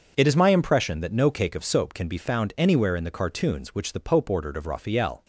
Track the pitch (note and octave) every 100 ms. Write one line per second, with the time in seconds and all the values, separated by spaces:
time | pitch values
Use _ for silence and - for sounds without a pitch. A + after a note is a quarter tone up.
0 | _ - C#3+ C#3+ F#3+ F#3 - C#3 - D#2
1 | E2+ A2+ C#3+ - F2+ D#2+ - D3 E2 -
2 | E2+ E2+ - A#2+ G#2 - F3+ D#3+ G2+ F2
3 | E2+ - F2+ - E3 D2+ C2 - - -
4 | - E3 - F#2+ D2+ D2+ D#2 C#2 - A2
5 | F#2 A#1